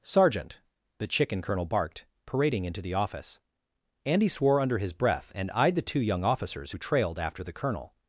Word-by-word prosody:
"Sergeant," 190 -4 +4 0.4
the - - -5
chicken 95 - +1
colonel 90 0 -2
barked, 85 - -2 0.2
parading 130 -8 +1
into 85 -1 -6
the 90 -1 -6
office. 100 0 -2 0.7
Andy 185 +10 +4
swore 140 -5 +4
under 130 -3 +1
his 95 -3 -4
breath 85 - 0
and 95 -1 -4
eyed 150 - +4
the 165 - +2
two 145 - -1
young 105 -7 0
officers - - -1
who - - -9
trailed 85 +1 0
after 85 +2 -4
the 90 -2 -10
colonel. - - -5
105 Hz, 185 wpm, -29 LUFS, 90-140 Hz, 0.7 s, Sergeant